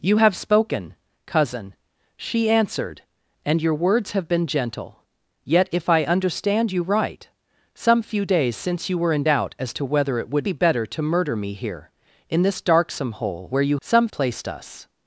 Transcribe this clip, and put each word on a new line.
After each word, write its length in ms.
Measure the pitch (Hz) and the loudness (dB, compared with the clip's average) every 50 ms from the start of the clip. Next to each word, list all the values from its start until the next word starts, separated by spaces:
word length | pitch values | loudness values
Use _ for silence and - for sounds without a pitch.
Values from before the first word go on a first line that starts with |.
| - | 2
"You 140 | 185 208 | 4 4
have 180 | 214 220 214 185 | 6 6 4 4
spoken, 600 | - - _ 214 220 220 - 143 107 90 78 - _ _ _ _ _ _ | 2 0 _ 4 2 4 2 -4 -6 -6 -8 -16 _ _ _ _ _ _
cousin," 480 | - - 160 151 123 123 117 98 98 - _ _ _ _ _ _ _ _ | -2 0 0 0 0 -2 -10 -10 -12 -16 _ _ _ _ _ _ _ _
she 320 | - - - - 233 226 214 | -16 -10 -4 -2 0 2 2
answered, 540 | 226 226 214 - - - 113 87 78 - _ _ _ _ _ _ _ _ _ | 2 2 2 0 -2 -6 -6 -6 -8 -14 _ _ _ _ _ _ _ _ _
"and 160 | 147 160 165 | -2 0 2
your 140 | 151 165 156 | 2 0 0
words 380 | 151 170 185 202 240 208 - - | 2 2 2 2 0 0 -2 -4
have 140 | 202 170 | -4 -2
been 200 | - 175 170 170 | 0 0 0 0
gentle; 560 | - - 143 123 120 - 120 90 95 - _ _ _ _ _ _ _ _ _ _ | 0 -2 -2 -2 -2 -6 -8 -12 -12 -14 _ _ _ _ _ _ _ _ _ _
yet, 260 | 123 151 170 185 - | 2 2 2 2 2
if 180 | - 175 - - | -2 -2 2 2
I 160 | 170 160 147 | 2 2 2
understand 680 | 123 175 190 185 180 - - - 208 202 220 233 202 | 0 0 0 0 -2 -4 -2 -2 -2 0 0 0 0
you 100 | 180 180 | -2 -2
right, 480 | 170 175 202 220 180 95 78 _ - _ _ _ _ _ _ _ _ _ _ | -2 0 0 -2 -2 -4 -6 _ -20 _ _ _ _ _ _ _ _ _ _
some 260 | - - 233 233 240 | -2 2 2 2 2
few 240 | 220 - - 202 202 | 0 -2 -2 -4 0
days 320 | 160 190 165 139 123 113 | 2 2 2 2 0 -2
since 320 | - - 180 175 175 - - | -2 -4 -4 -4 -4 -4 -4
you 80 | 185 | -2
were 160 | 170 170 170 156 | 0 0 0 0
in 120 | 147 | 2
doubt 340 | 135 156 147 123 101 - - - | 2 2 2 2 0 -4 -4 -8
as 140 | 131 123 | -8 -8
to 120 | - - 143 | -4 -6 -4
whether 360 | 127 143 147 139 135 127 117 | 0 0 0 0 0 0 -2
it 100 | 104 92 | -2 -2
would 160 | 135 147 | -2 -2
be 100 | 131 - | -2 -2
better 340 | 165 135 180 170 143 123 113 | -2 0 2 2 2 0 -2
to 160 | - - - | -4 -4 -4
murder 340 | 151 151 165 180 180 147 120 | -2 0 0 0 0 0 -2
me 180 | 107 101 101 101 | -4 -4 -4 -6
here 380 | 98 127 107 90 85 - _ _ _ _ _ _ _ _ _ | -6 -6 -6 -6 -8 -12 _ _ _ _ _ _ _ _ _
in 140 | 165 170 | 0 2
this 180 | 180 196 196 - | 2 2 0 -2
darksome 520 | _ - 165 165 170 - - - 139 120 | _ 4 4 4 4 0 -6 -6 -6 -6
hole 340 | 107 - 117 101 87 85 92 82 | -4 -4 -4 -4 -4 -6 -8 -2
where 120 | 120 135 | 0 0
you 160 | 143 143 147 135 | 2 2 0 -2
some 260 | - - 226 233 233 214 | 0 2 4 4 4 2
placed 380 | - - 139 127 113 - - | -2 -2 -2 -2 -2 -4 -8
us." 400 | 101 80 67 - - - - - _ _ _ _ | -8 -8 -8 -14 -18 -20 -20 -20 _ _ _ _